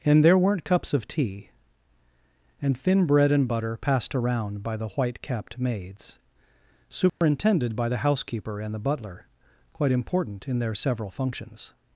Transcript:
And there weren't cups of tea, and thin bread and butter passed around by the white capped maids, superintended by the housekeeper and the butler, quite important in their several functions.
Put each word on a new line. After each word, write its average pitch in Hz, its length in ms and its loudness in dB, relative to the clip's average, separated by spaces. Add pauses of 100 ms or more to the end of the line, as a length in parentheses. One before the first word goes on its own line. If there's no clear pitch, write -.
And 151 220 6
there 180 120 8
weren't 185 260 2
cups - 300 0
of 127 140 -2
tea, 101 440 -6 (1080)
and 135 160 0
thin 190 280 2
bread 143 260 4
and 143 160 4
butter 113 300 -4
passed - 380 -2
around 113 480 -2
by 110 140 -4
the 110 120 -6
white 123 320 -2
capped - 380 -8
maids, 101 580 -6 (720)
superintended 165 880 2
by 117 140 -2
the 120 80 -2
housekeeper 110 640 -2
and 107 140 -6
the 107 60 -6
butler, 113 480 -4 (460)
quite 143 180 0
important 123 560 -2
in 123 120 -2
their 113 160 -2
several 113 340 -2
functions. 123 640 -8 (220)